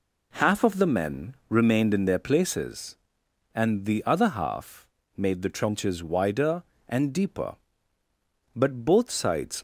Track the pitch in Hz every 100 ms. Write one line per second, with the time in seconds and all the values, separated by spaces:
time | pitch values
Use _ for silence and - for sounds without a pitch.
0 | _ _ _ - 151 202 233 190 185 107
1 | 76 69 95 - _ 110 117 110 110 101
2 | 95 90 - 147 185 - 64 - - -
3 | _ _ _ _ _ 110 113 104 101 107
4 | - 165 226 107 71 52 - - _ _
5 | _ - 98 92 95 - 107 104 104 85
6 | 82 87 98 107 151 170 - _ - 120
7 | 143 135 196 - - - _ _ _ _
8 | _ _ _ _ _ 113 135 127 117 202
9 | 240 - 107 80 60 -